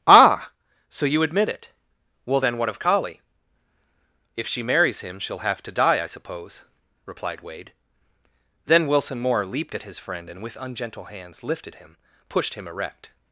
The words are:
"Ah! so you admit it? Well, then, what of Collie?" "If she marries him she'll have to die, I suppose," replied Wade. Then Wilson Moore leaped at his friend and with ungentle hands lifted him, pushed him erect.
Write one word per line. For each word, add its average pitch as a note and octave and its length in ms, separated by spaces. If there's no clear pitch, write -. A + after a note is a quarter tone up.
"Ah! F#3 440
so - 160
you D3 160
admit E3 260
it? - 220
Well, C3 160
then, A#2+ 180
what A2+ 120
of G2+ 100
Collie?" D#3+ 420
"If A2+ 120
she B2 160
marries C3+ 380
him F#2+ 180
she'll F#2+ 200
have G2+ 240
to G2+ 80
die, B2 300
I E2+ 60
suppose," - 580
replied F2 360
Wade. E2+ 320
Then E3 200
Wilson C#3 340
Moore A#2+ 260
leaped C3+ 280
at G#2 100
his G2+ 140
friend F2 320
and F2+ 120
with A2+ 180
ungentle A#2+ 460
hands F2+ 360
lifted C3 340
him, D#2 220
pushed - 260
him F#2+ 140
erect. E2+ 440